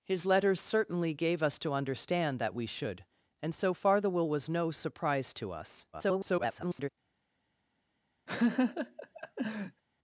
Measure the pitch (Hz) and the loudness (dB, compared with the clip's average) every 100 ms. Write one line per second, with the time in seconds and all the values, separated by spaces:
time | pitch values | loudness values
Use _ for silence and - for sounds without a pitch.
0 | - 185 180 190 196 185 - 220 208 175 | -2 -2 4 6 6 2 2 2 2 0
1 | 165 147 165 170 151 - 160 139 139 131 | 0 2 0 2 0 0 -2 0 0 -4
2 | - 175 156 131 110 104 113 - 120 90 | -2 0 0 0 -2 -2 -4 -4 -6 -6
3 | - _ _ _ 160 - 190 180 196 202 | -14 _ _ _ -6 0 0 2 4 4
4 | 196 175 165 147 147 170 165 151 156 - | 4 2 2 0 0 0 0 -2 -8 -4
5 | 156 139 127 - 101 82 - - - - | 0 0 -2 -6 -6 -6 -10 -18 -16 -4
6 | 202 190 - 180 117 - 175 - 139 _ | 0 0 0 0 0 -2 -6 -4 -8 _
7 | _ _ _ _ _ _ _ _ _ _ | _ _ _ _ _ _ _ _ _ _
8 | _ _ - - 233 - 254 349 269 - | _ _ -10 0 2 4 0 0 -8 -10
9 | - - - - 220 214 170 _ _ _ | -18 -16 -14 -6 -6 -6 -8 _ _ _